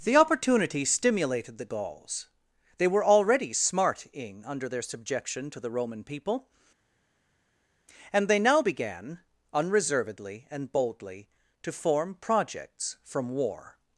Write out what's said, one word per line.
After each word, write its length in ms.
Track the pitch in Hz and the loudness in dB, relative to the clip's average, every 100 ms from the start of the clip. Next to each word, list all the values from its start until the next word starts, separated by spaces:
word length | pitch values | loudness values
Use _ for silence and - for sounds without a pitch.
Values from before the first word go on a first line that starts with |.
The 120 | - | 6
opportunity 680 | 285 320 320 - 240 170 147 | 6 6 4 4 4 4 0
stimulated 760 | 135 - 247 208 143 127 113 113 | 0 2 2 2 0 -2 -6 -12
the 60 | |
Gauls. 640 | 110 110 95 76 - - - _ _ _ _ _ | -6 -6 -6 -10 -10 -12 -12 _ _ _ _ _
They 80 | 180 | 2
were 180 | 202 | 4
already 480 | 196 208 196 254 131 | 6 6 6 2 0
smart 540 | 110 - 185 185 - - | -2 0 2 2 0 -12
ing 300 | - 113 98 | -12 -12 -12
under 220 | 107 139 127 | -8 -6 -4
their 140 | 123 | -6
subjection 720 | - 120 110 127 - 131 143 | -6 -10 -4 -4 -4 -8 -8
to 80 | 139 | -8
the 100 | 117 | -4
Roman 340 | 120 120 110 | -2 -4 -6
People; 460 | 107 147 - 254 _ _ _ _ _ _ _ _ _ _ _ _ _ _ _ - - | -10 -8 -4 -4 _ _ _ _ _ _ _ _ _ _ _ _ _ _ _ -20 -2
and 160 | 202 202 | 0 4
they 100 | 208 | 4
now 220 | 226 302 | 6 4
began, 600 | 233 139 113 87 110 170 _ _ _ | 2 -2 -6 -8 -14 -16 _ _ _
unreservedly 960 | - 170 208 156 139 107 104 98 107 _ | -2 2 0 2 -2 -2 -8 -12 -14 _
and 220 | 147 135 | -12 -2
boldly, 560 | 139 120 110 98 95 101 _ _ _ | 0 -2 -6 -14 -14 -18 _ _ _
to 80 | - | -12
form 460 | - 170 147 175 185 | -4 0 0 0 -8
projects 800 | - 220 165 - - _ - - | 0 0 0 -8 -14 _ -12 -12
from 260 | - 143 123 | -8 -6 -4
war. 480 | 131 123 120 - _ _ | -4 -4 -4 -16 _ _